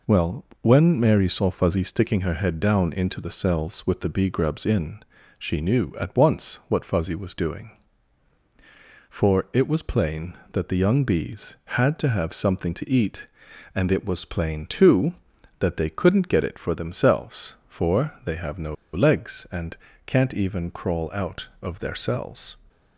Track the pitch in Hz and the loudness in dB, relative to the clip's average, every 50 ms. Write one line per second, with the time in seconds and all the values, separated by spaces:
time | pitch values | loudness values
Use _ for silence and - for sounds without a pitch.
0 | _ - 107 90 85 85 107 147 - _ - _ - 113 123 143 165 170 170 117 | _ 4 4 4 4 0 -2 -8 -12 _ -20 _ 4 6 6 8 6 6 4 4
1 | 120 110 107 101 95 90 - - 101 92 - - 92 87 85 98 90 - - - | 4 4 4 4 4 2 0 0 0 0 2 2 0 2 2 0 -4 -2 0 0
2 | 113 - 113 95 92 90 85 80 104 90 82 80 82 104 107 98 90 80 71 92 | 0 2 0 -2 0 -2 -2 0 -2 -2 -2 0 0 2 2 2 2 0 0 -2
3 | 92 92 - - 78 85 - - - 92 87 80 78 80 - - - - 90 - | -2 -2 -4 -6 -8 -8 -6 -2 0 0 0 0 -2 -4 -8 -6 -2 -2 -2 -2
4 | - 85 - 98 95 92 - - 82 76 73 - - 107 110 98 78 80 104 104 | -2 -4 0 0 0 0 0 0 0 -2 -2 -2 0 0 0 0 0 -4 -10 -14
5 | - _ _ _ - _ _ _ - - 87 76 78 90 117 127 92 67 - - | -18 _ _ _ -20 _ _ _ -8 -4 -4 -2 0 0 0 0 0 -2 -4 -8
6 | - - - 123 143 156 104 - - - - - _ _ 110 95 - - - 87 | -8 -2 4 4 4 4 4 0 -6 -12 -12 -14 _ _ -2 -2 0 0 -2 -2
7 | 82 92 85 92 101 87 - - 90 78 73 - - - _ _ _ _ _ _ | 0 -2 -6 -8 -8 -12 -6 -4 -4 -4 -4 -8 -14 -18 _ _ _ _ _ _
8 | _ _ _ _ _ _ _ _ _ _ _ _ _ - - - - - - - | _ _ _ _ _ _ _ _ _ _ _ _ _ -20 -20 -20 -20 -20 -20 -20
9 | _ _ - - - 101 95 95 - - - 123 131 - 151 160 - - - 120 | _ _ -4 2 2 4 4 2 0 0 0 0 2 2 -2 -4 -4 -2 -2 0
10 | 87 76 78 78 80 92 - - - _ - 101 90 - 95 90 92 101 120 143 | 0 0 -2 -6 -8 -10 -12 -16 -20 _ -4 -4 -2 0 0 2 2 4 2 2
11 | 135 120 95 80 78 62 110 - - - - _ _ - - - 123 139 160 - | 2 2 0 0 0 -4 -8 -10 -12 -14 -14 _ _ -6 -2 0 0 0 0 0
12 | - 139 113 101 82 82 - - - 101 95 - - 87 85 - - - 131 127 | -2 0 0 0 -2 -2 -4 -2 0 0 0 0 -2 -6 -4 -4 -2 0 2 2
13 | 110 95 - - - _ _ _ - - - - - - _ 95 92 87 95 - | 2 0 -4 -10 -20 _ _ _ -20 -20 -20 -20 -20 -8 _ -2 2 2 2 0
14 | - 98 90 - - _ - 101 82 80 80 78 78 - - - 190 185 131 90 | 0 -2 -4 -4 -6 _ -4 -2 -2 -2 -4 -6 -8 -10 2 6 6 6 6 6
15 | 110 170 - - _ _ _ _ - _ _ _ - 87 - - 80 80 - - | 2 -2 -4 -6 _ _ _ _ -20 _ _ _ -2 -2 0 0 -4 -4 -2 2
16 | - 180 190 202 180 - - 80 78 - - - - - 85 82 82 82 95 - | 2 4 4 4 0 2 2 2 2 0 -6 -6 -4 -4 -4 -4 -4 -6 -2 2
17 | - 127 85 57 64 - - - - - - _ _ _ - - 87 82 90 110 | 4 4 2 2 -2 -10 -8 -8 -8 -10 -12 _ _ _ -6 -2 0 2 2 2
18 | 151 151 - - - - 80 87 87 76 76 90 80 78 76 _ _ _ - 87 | 0 -2 -8 -10 -8 -6 -6 -4 -6 -8 -6 -6 -8 -8 -8 _ _ _ -2 2
19 | 123 156 135 82 117 - - - - - - 87 82 85 - - - - - _ | 4 4 4 2 -2 -10 -14 -14 -12 -8 -8 -8 -8 -8 -10 -14 -20 -20 -20 _
20 | _ - - 131 131 131 - 104 98 92 104 92 85 85 - - - 98 85 82 | _ -2 0 0 0 0 0 -2 -2 -2 -2 -4 -6 -6 -8 -6 -4 -2 -2 -2
21 | 82 78 - 101 95 80 - - - - _ - - 95 85 - - - - - | -4 -4 -4 -6 -6 -6 -8 -12 -16 -16 _ -10 -10 -10 -8 -6 -8 -8 -6 -4
22 | - - 123 - - - - - - - - _ - - _ _ _ _ _ | -4 -4 -4 -4 -6 -10 -12 -12 -14 -14 -14 _ -20 -20 _ _ _ _ _